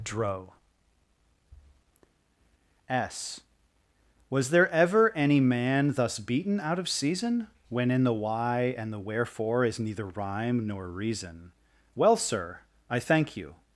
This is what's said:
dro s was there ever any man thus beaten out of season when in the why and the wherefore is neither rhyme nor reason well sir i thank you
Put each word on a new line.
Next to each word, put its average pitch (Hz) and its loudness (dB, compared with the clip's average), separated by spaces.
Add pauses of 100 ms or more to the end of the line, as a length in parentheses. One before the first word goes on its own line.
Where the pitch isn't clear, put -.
dro 101 -4 (2250)
s - -4 (880)
was 131 0
there 175 6
ever 180 4
any 143 4
man 131 2
thus 120 -2
beaten 175 -2
out 170 -2
of 180 -6
season 220 -2 (220)
when 123 0
in 127 4
the 123 4
why 120 -2
and 110 -8
the 107 -8
wherefore 110 -2
is 113 0
neither 107 -4
rhyme 104 -4
nor 98 -6
reason 90 -8 (440)
well 185 4
sir 87 -4 (300)
i 123 0
thank 156 2
you 78 -12 (200)